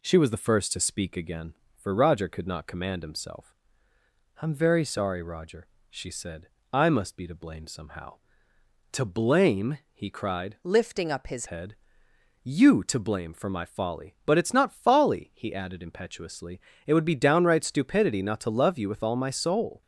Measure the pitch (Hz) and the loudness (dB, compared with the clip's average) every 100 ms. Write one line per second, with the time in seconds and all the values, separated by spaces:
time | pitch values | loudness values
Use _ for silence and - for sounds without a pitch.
0 | - 185 139 107 - 107 - 92 - - | 4 4 4 0 2 2 2 -2 -2 -2
1 | 98 92 85 82 82 - _ _ 101 98 | -4 -4 -8 -8 -10 -14 _ _ -2 4
2 | 147 123 92 - 87 85 - 90 92 92 | 4 4 0 -4 -6 -6 -6 -6 -4 -4
3 | 80 78 - - _ _ _ _ _ _ | -8 -12 -12 -14 _ _ _ _ _ _
4 | _ _ _ - 160 143 165 170 147 - | _ _ _ -8 -6 0 2 2 0 -2
5 | 98 90 85 82 80 82 - _ _ - | -2 -2 -6 -10 -12 -16 -20 _ _ -14
6 | 90 - 87 80 - _ _ 131 165 131 | -12 -10 -12 -14 -18 _ _ 2 4 2
7 | 92 - 87 82 80 80 80 - 76 76 | -2 -10 -12 -10 -12 -12 -14 -16 -14 -14
8 | 69 - _ _ _ _ _ _ _ - | -16 -18 _ _ _ _ _ _ _ -6
9 | 117 95 113 160 190 98 113 151 _ _ | -4 0 4 6 4 2 -2 -6 _ _
10 | 101 - 101 90 92 - 175 220 220 - | -12 -6 -6 -4 -6 -10 0 0 2 -6
11 | 165 139 - 127 - 82 95 - _ _ | -4 -6 -6 -10 -8 -10 -12 -16 _ _
12 | _ _ _ _ 127 147 285 156 - 127 | _ _ _ _ -8 6 8 6 2 -4
13 | 95 98 82 80 98 92 85 - 90 78 | -2 -4 -6 -8 -6 -6 -8 -6 -4 -6
14 | 78 _ - 160 170 254 269 - - 269 | -12 _ 2 2 4 0 0 0 4 6
15 | 262 110 - _ 113 95 92 92 87 - | 4 0 -6 _ -8 -8 -10 -10 -14 -14
16 | 90 - 82 - 87 90 _ _ - 160 | -14 -12 -14 -12 -14 -16 _ _ 2 2
17 | 160 139 139 160 175 160 - 147 131 196 | 2 2 4 6 6 4 2 -2 0 0
18 | 202 104 98 110 120 110 160 175 98 104 | 0 0 -2 -2 -2 2 2 0 -6 -2
19 | 110 120 131 - 160 202 202 - | -2 -2 -4 -4 -2 -2 -4 -8